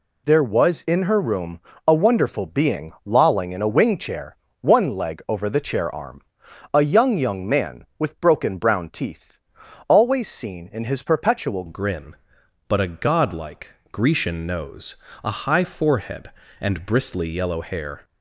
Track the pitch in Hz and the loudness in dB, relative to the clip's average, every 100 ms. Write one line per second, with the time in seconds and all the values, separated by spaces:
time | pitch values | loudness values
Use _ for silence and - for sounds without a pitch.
0 | _ _ - 156 127 107 156 170 - 175 | _ _ 2 4 4 4 2 2 -2 0
1 | 185 214 139 98 85 87 - - - 160 | 2 0 0 -2 -4 -10 -16 -2 2 4
2 | 208 240 135 - 85 135 156 82 80 - | 4 4 0 -2 -4 0 0 -2 -8 -16
3 | 101 117 160 104 90 92 107 120 233 196 | 2 4 4 2 -4 -2 0 2 2 0
4 | - 82 71 _ _ _ 135 240 170 95 | -4 -8 -8 _ _ _ 4 4 4 -2
5 | 85 82 - 107 104 135 - 107 85 78 | -6 -6 -6 -4 -2 -2 -2 -2 -2 -6
6 | 69 69 _ _ _ - - 147 147 190 | -12 -16 _ _ _ -20 0 2 4 4
7 | 262 196 127 95 92 139 82 62 - _ | 4 2 0 -2 0 0 0 -10 -20 _
8 | 151 _ 170 156 113 92 113 98 82 - | -6 _ 2 4 0 0 0 0 -4 -8
9 | 117 82 - _ _ _ - - - 180 | -8 -8 -20 _ _ _ -20 -20 4 4
10 | 240 262 226 - 110 87 87 110 113 135 | 6 0 -4 -8 -10 -10 -10 -8 -4 -4
11 | - 156 208 247 135 95 85 - 101 82 | 0 2 2 0 -2 -4 -6 -6 -4 -4
12 | 71 - _ _ _ _ _ 101 95 82 | -10 -20 _ _ _ _ _ 0 0 -2
13 | 135 165 123 85 76 76 - _ _ - | 0 2 0 -2 -10 -14 -20 _ _ -2
14 | 127 160 - 85 82 87 71 50 - - | 0 2 -2 -4 -4 -4 -6 -10 -14 -14
15 | - - - 98 - 160 180 - 151 123 | -20 -10 -8 -6 -2 0 -2 -2 0 0
16 | - - - - - - 101 87 92 120 | -2 -12 -14 -20 -20 -6 -4 -4 0 0
17 | - 92 82 85 90 82 - 87 73 73 | 0 -4 -4 -2 -2 -4 -4 -8 -8 -12
18 | _ _ | _ _